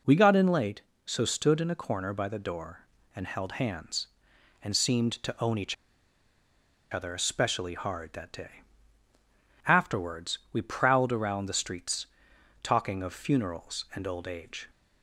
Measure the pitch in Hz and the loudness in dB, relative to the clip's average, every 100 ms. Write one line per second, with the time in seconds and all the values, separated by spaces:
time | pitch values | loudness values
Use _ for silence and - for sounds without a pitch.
0 | - 156 202 196 190 170 104 110 _ _ | 8 8 10 8 6 4 0 -4 _ _
1 | - - 113 - 147 156 165 170 - 101 | -8 -2 0 2 2 4 0 -4 -2 -2
2 | 95 101 101 104 98 85 80 - _ _ | -2 -2 -4 -4 -4 -6 -8 -14 _ _
3 | _ - 92 - 95 - 127 85 - - | _ -10 -6 -6 -6 -4 -4 -4 -8 -10
4 | - _ _ _ _ _ 104 98 - 120 | -10 _ _ _ _ _ -4 0 2 2
5 | 117 - - - 117 110 95 - _ _ | 2 -2 -8 -2 -2 0 -4 -8 _ _
6 | _ _ _ _ _ _ _ _ _ 95 | _ _ _ _ _ _ _ _ _ -8
7 | 90 90 - - 120 - 90 87 101 87 | -8 -4 -4 0 -2 -2 -6 -6 -6 -6
8 | 80 85 80 - - - _ _ _ _ | -10 -14 -14 -14 -14 -16 _ _ _ _
9 | _ _ _ _ _ _ - 175 - 104 | _ _ _ _ _ _ 4 4 4 -4
10 | 87 82 85 - _ 117 104 - 131 131 | -4 -8 -8 -10 _ -6 -6 2 4 4
11 | 127 117 107 101 98 - - 90 - - | 4 0 -2 -2 -4 -4 -4 -8 -6 -6
12 | - _ _ - _ _ - 117 - 95 | -8 _ _ -20 _ _ 2 2 2 -6
13 | 92 - - 143 98 82 - - - 101 | -6 -6 0 2 2 -6 -10 -12 -10 -8
14 | 95 87 85 87 82 - - _ _ _ | -6 -6 -8 -10 -12 -16 -16 _ _ _